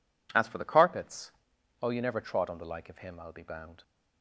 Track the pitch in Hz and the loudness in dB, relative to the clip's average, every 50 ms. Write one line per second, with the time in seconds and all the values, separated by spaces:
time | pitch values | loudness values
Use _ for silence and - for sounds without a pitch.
0 | _ _ _ _ _ - - 113 110 - - 90 87 - - 156 170 180 180 101 | _ _ _ _ _ 0 2 2 2 2 -4 -8 -8 6 8 8 8 8 6 -6
1 | 87 - - - - - _ _ _ _ _ _ _ _ _ _ - 120 120 120 | -6 -6 -12 -14 -14 -16 _ _ _ _ _ _ _ _ _ _ -2 0 0 0
2 | 120 127 113 110 104 - - 101 90 87 87 85 85 82 82 85 - - 87 - | 0 0 -2 -2 -4 0 0 0 0 0 -4 -8 -8 -8 -8 -8 -10 -12 -18 -14
3 | - 92 87 85 85 82 76 82 80 - 82 80 80 80 82 85 - _ _ _ | -12 -12 -12 -12 -14 -14 -14 -14 -12 -12 -12 -12 -12 -14 -18 -20 -20 _ _ _
4 | _ _ _ _ | _ _ _ _